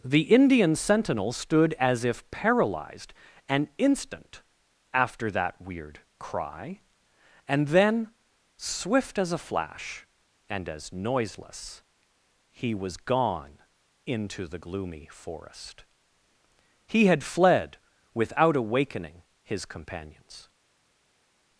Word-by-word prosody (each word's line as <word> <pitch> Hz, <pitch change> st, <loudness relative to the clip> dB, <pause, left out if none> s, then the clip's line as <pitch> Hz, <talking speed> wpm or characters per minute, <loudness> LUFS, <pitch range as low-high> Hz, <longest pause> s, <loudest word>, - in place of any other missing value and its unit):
The 145 Hz, +4 st, +4 dB
Indian 225 Hz, -, +7 dB
sentinel 205 Hz, -, +1 dB
stood 155 Hz, +5 st, +2 dB
as 125 Hz, -1 st, +1 dB
if 120 Hz, -2 st, -3 dB
paralyzed -, -, -1 dB, 0.4 s
an 140 Hz, +2 st, +1 dB
instant 270 Hz, +3 st, -1 dB, 0.5 s
after 125 Hz, -3 st, 0 dB
that 90 Hz, -, -3 dB
weird 80 Hz, -5 st, -13 dB, 0.2 s
cry, -, -, -9 dB, 0.7 s
and 140 Hz, +1 st, +1 dB
then, 215 Hz, +6 st, +4 dB, 0.4 s
swift 270 Hz, -5 st, -1 dB
as 185 Hz, -3 st, 0 dB
a 170 Hz, -, -1 dB
flash, -, -, -7 dB, 0.4 s
and 100 Hz, -4 st, -7 dB
as 75 Hz, +3 st, -11 dB
noiseless, 110 Hz, +2 st, -6 dB, 0.7 s
he 115 Hz, -3 st, -5 dB
was 95 Hz, -4 st, -7 dB
gone 90 Hz, -, -2 dB, 0.5 s
into 100 Hz, -3 st, -6 dB
the 90 Hz, 0 st, -12 dB
gloomy 85 Hz, -2 st, -10 dB
forest. -, -, -15 dB, 1.0 s
He 220 Hz, -2 st, +5 dB
had 165 Hz, -7 st, +4 dB
fled 180 Hz, 0 st, +3 dB, 0.3 s
without 145 Hz, +7 st, +3 dB
awakening 110 Hz, -, -3 dB, 0.2 s
his -, -, -7 dB
companions. 75 Hz, -4 st, -15 dB
125 Hz, 100 wpm, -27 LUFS, -, 1.0 s, Indian